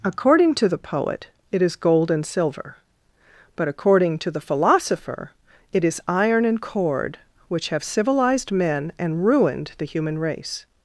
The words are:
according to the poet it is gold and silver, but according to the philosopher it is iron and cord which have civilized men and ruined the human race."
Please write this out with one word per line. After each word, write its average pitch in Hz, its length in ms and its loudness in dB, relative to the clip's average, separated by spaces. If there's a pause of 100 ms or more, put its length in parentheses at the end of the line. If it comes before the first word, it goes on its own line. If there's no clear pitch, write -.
according 311 520 2
to 214 120 0
the 180 120 -2
poet - 480 -6 (240)
it 185 100 0
is 175 140 0
gold 165 340 4
and 156 160 0
silver, - 520 -4 (760)
but 165 120 -2
according 180 500 2
to 170 140 -6
the 151 100 -6
philosopher - 880 -2 (400)
it 180 120 0
is 165 240 0
iron 220 360 2
and 226 160 0
cord 165 600 -4 (300)
which 165 200 -4
have 151 140 -2
civilized 254 680 0
men 165 460 0
and 170 280 -2
ruined 165 520 2
the 156 80 -4
human 156 360 -4
race." - 480 -6 (180)